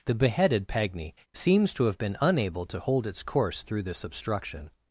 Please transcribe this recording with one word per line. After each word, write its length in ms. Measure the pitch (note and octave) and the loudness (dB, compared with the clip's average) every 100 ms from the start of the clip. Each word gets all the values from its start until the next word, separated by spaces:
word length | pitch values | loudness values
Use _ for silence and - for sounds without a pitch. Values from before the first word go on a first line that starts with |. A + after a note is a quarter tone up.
The 100 | - | -2
beheaded 520 | A2+ C3 A2+ F#3 A2+ G2 | 2 2 4 2 2 0
Pagny 460 | A2+ G#2+ F2 D#2+ _ _ | -2 -2 -4 -10 _ _
seems 400 | - - G3 G3+ | 0 4 6 4
to 120 | - | 2
have 120 | A#2+ F#2+ | 0 2
been 200 | G#2+ G2 | -4 0
unable 440 | D3+ E3+ G2 E2+ F2 | 2 2 0 -4 -6
to 120 | F2+ | -4
hold 300 | - C3 A2 | 0 0 0
its 160 | F#2 | -6
course 400 | - D3 G#2 - | -2 0 0 -2
through 200 | - G#2+ | -4 -4
this 200 | F#2 F2 | -2 -6
obstruction. 680 | E2+ - - G#2 - D#2+ D2+ _ _ | -6 -6 -2 -4 -4 -12 -14 _ _